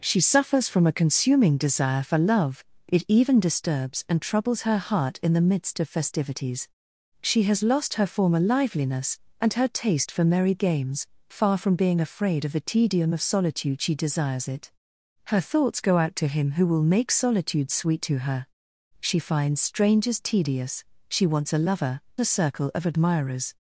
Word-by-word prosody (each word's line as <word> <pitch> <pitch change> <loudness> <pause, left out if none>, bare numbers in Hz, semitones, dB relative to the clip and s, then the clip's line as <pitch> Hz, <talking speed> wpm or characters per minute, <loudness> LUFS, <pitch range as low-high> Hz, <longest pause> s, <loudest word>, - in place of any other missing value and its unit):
She 190 - +2
suffers 275 - +4
from 175 -3 +3
a 160 - +2
consuming 170 - +4
desire 135 -1 0
for 135 +4 -1
love; 165 -6 +1 0.2
it 175 -2 +1
even 245 +4 +5
disturbs 150 -7 -2
and 170 -2 +1
troubles 215 +6 -2
her 220 -2 +1
heart 180 -9 -3
in 165 -1 +1
the 170 +1 +3
midst 190 -2 -1
of 165 - -1
festivities; 140 -5 -4 0.5
she 225 -2 +2
has 205 0 +1
lost 260 +7 +1
her 210 -2 0
former 180 -3 +1
liveliness, 165 - -1 0.2
and 225 -2 +1
her 255 +3 +1
taste 200 - -1
for 175 - -1
merry 185 +3 +2
games; 145 -7 -2 0.2
far 205 -2 +1
from 190 0 0
being 180 -2 +1
afraid 160 -1 -2
of 150 - -4
the 155 -1 -4
tedium 190 -8 +1
of 165 - -4
solitude 160 -8 -1
she 165 - 0
desires 140 -4 -3
it. 135 +2 -9 0.5
Her 205 -3 +1
thoughts 295 - 0
go 185 -3 +3
out 160 0 -1
to 155 - -1
him 145 -1 -2
who 180 +4 +2
will 165 -2 +1
make 190 +11 +2
solitude 180 - +1
sweet 160 0 -1
to 145 -5 -1
her. 130 -1 -5 0.5
She 175 - 0
finds 145 -2 -1
strangers 215 +2 +2
tedious, 140 - -2 0.2
she 190 - +2
wants 150 -1 -2
a 155 - +2
lover, 150 -6 -2 0.2
a 240 - +2
circle 145 -7 -1
of 175 - -4
admirers. 160 -6 -1
170 Hz, 175 wpm, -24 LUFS, 145-205 Hz, 0.5 s, even